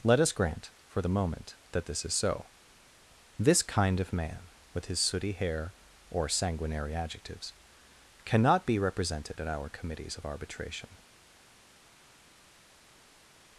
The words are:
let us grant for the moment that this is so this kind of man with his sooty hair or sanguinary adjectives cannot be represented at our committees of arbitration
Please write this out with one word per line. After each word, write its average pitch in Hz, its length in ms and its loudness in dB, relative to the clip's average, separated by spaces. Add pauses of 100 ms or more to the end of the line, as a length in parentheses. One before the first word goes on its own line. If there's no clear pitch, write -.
let 120 160 8
us 160 120 4
grant 82 400 -2 (160)
for - 160 -2
the 90 120 2
moment 92 420 -2 (160)
that 87 120 0
this - 200 -6
is - 100 -2
so - 320 0 (880)
this 147 240 6
kind 95 380 4
of 92 120 -2
man 82 380 -4 (240)
with 90 120 -6
his - 160 -4
sooty 98 320 -2
hair 82 400 -4 (360)
or 82 200 -2
sanguinary 78 680 -2
adjectives - 580 -8 (720)
cannot 131 420 4
be 113 140 2
represented 87 600 -2
at 80 80 -4
our 73 180 -4
committees 80 480 -8
of - 140 -10
arbitration - 720 -10 (2500)